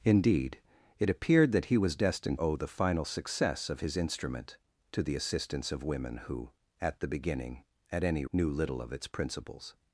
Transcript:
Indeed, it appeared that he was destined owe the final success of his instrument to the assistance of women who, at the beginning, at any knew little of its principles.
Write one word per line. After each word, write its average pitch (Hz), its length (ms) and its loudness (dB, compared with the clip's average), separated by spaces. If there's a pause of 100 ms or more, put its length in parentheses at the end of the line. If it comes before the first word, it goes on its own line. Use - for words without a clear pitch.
Indeed, 95 560 6 (400)
it 98 100 4
appeared 156 420 6
that 101 140 2
he 123 120 4
was 95 180 2
destined 90 440 0
owe 78 180 0
the 69 120 -4
final 87 380 0
success - 640 -4
of 73 100 -6
his 82 180 -4
instrument 65 600 -4 (340)
to 92 120 -2
the 71 120 -2
assistance - 560 -4
of 67 120 -6
women 65 420 -4
who, 62 260 -8 (300)
at 82 180 -4
the 80 80 -4
beginning, 67 560 -6 (280)
at 87 120 -2
any 78 300 0
knew 87 160 2
little 71 320 -2
of 58 120 -8
its 69 140 -10
principles. - 680 -8 (180)